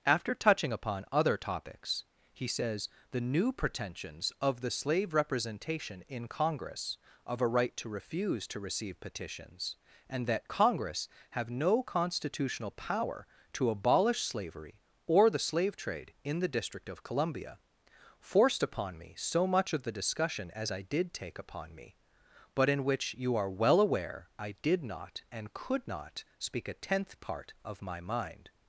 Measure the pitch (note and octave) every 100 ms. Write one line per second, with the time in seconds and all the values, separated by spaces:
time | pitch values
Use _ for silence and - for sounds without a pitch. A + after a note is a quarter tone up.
0 | - D#3+ - B3+ G#3+ G3 C#3 A2 A2+ G2
1 | - D3 D3+ G#2+ - F2 - - - -
2 | - _ _ - B2 - A#2+ G#2+ - _
3 | _ B2+ A#2+ C#3+ A#3 C4 D#3 - G2+ D#2+
4 | E2+ D2+ - - C#3 A#2+ A#2+ - C#3 E3+
5 | G3+ D#3 D3 B2+ A2+ G#2+ - D#3+ - F#2
6 | - C3 A#2 - D#3 D3+ E2 - - -
7 | - - - B2 A#2+ A#2+ B2 - A#2 G#2
8 | - E3 G3+ A#2+ - - G2 - G#2 F2
9 | F#2 - F2+ - - F2+ - - _ -
10 | - C3 A#2+ A2+ - - A3+ A3+ F#2 -
11 | - - - B2 A#2 B2 E3 A#3 B3 F3+
12 | F3 - D3 - C3+ - G#2+ - - G#3
13 | A2+ - - _ _ - A#2+ G#2 A#2+ C#3+
14 | A3 A#3 - A2 F2 D#2 D#2 - _ _
15 | - E3+ A3 D3+ - D#3 G3 - - D#2+
16 | C2 _ C#3+ D#3+ F3+ B2 - F#2+ - F2+
17 | - A#2+ E3 A#2 E2 - _ _ _ -
18 | - _ - F#3+ B3+ - - - G2 E2
19 | E2 - - E3 F#3 F#3 F#3+ D3 A#2+ G2+
20 | - - D#3+ - F2+ A2 A2 G2 G2 D3
21 | F3+ - F2 - - F2 D#2 D#2+ - _
22 | _ _ _ - - - C3 C#3+ C3+ C3+
23 | - - B2+ A#2 G2 F#2+ A2+ F3 G#3 A2+
24 | E2+ C#2 - - G#2 G2+ D3 F3+ C3 E2
25 | F2+ - _ A#2 G#2+ - - C4 - F2
26 | D2 - - _ - A#2 - F2+ - G3
27 | G3 - - D2+ - - - G#2 F#2+ F2
28 | F2 A#2 F2+ D#2 - _